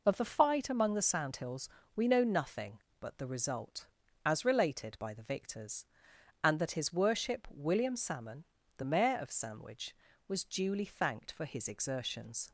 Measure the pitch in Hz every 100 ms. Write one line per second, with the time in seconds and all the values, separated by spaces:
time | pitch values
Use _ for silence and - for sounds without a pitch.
0 | - 190 233 - 294 294 - 247 214 208
1 | - 165 139 - 123 131 - - _ -
2 | 233 247 240 185 139 - 104 110 _ _
3 | 117 - 127 127 - 120 - - - _
4 | _ _ 151 156 247 262 170 - 113 -
5 | 110 107 110 139 - - 107 - - _
6 | - - - _ 156 156 170 - 147 170
7 | 202 226 - 233 - 147 147 196 254 247
8 | - 143 113 127 - _ _ - 131 160
9 | 247 262 131 - 117 110 - 113 - -
10 | _ _ - 190 - - 190 202 202 -
11 | 151 107 - - 156 120 107 104 - 131
12 | - - 110 113 -